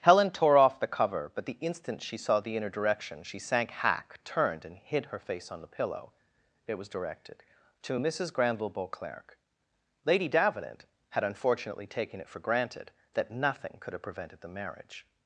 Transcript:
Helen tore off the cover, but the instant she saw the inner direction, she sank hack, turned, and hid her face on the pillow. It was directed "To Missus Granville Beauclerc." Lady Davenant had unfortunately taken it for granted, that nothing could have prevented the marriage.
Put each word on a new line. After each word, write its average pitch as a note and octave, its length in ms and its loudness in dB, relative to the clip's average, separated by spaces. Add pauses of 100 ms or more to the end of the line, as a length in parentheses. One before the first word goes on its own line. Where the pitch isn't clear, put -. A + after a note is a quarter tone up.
Helen F#3+ 300 10
tore D3 260 8
off C3+ 220 8
the A#2 80 0
cover, F2+ 480 0
but G2+ 100 -6
the B2+ 160 -8
instant D#3+ 400 -6
she - 160 -8
saw G#2+ 220 2
the A2 180 -4
inner G#2+ 140 -4
direction, G#2 500 -2
she - 160 -12
sank A#2 320 0
hack, - 560 -2
turned, F#2+ 400 0
and F2 100 -14
hid C#3 320 -4
her G#2 120 -8
face - 320 -8
on E2+ 100 -10
the E2 140 -18
pillow. G#2+ 340 -4 (580)
It A2 80 -4
was G2 120 -10
directed - 560 -8 (380)
"To C3 180 -4
Missus D#3 340 -2
Granville A2+ 380 0
Beauclerc." - 720 -10 (680)
Lady E3+ 240 2
Davenant B2+ 560 0 (240)
had G#2 160 0
unfortunately G#2 640 -2
taken G2 340 -6
it - 80 -14
for F#2 120 -12
granted, A#2+ 500 -2 (240)
that - 160 -2
nothing C3 500 -4
could - 140 -8
have F2 80 -10
prevented E2+ 400 -10
the F2 60 -12
marriage. - 580 -10 (180)